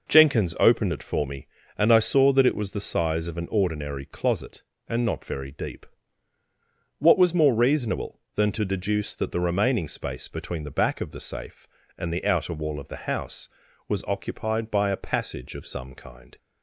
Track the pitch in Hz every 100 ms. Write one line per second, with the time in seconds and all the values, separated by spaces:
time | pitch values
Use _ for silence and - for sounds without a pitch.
0 | - 156 156 120 90 - 104 120 101 73
1 | - 80 69 69 - _ _ - 110 113
2 | - 139 135 135 127 - 101 104 - 98
3 | 82 82 82 82 85 107 92 78 73 69
4 | 71 - 127 113 57 - _ _ - 117
5 | 120 85 - 69 67 69 76 67 - _
6 | _ _ _ _ _ _ _ _ _ _
7 | 147 165 180 170 151 113 123 147 117 78
8 | - - _ - 104 - 98 95 101 104
9 | 104 - 98 90 87 87 117 120 78 -
10 | 69 65 - 80 - 82 73 69 117 139
11 | 82 69 - 60 60 - - _ _ -
12 | 87 85 101 87 71 78 78 73 69 73
13 | - 131 67 - - _ _ _ _ 101
14 | - 101 - - 110 110 110 104 101 98
15 | - 123 - 71 65 71 - - 65 64
16 | 65 62 62 - _ _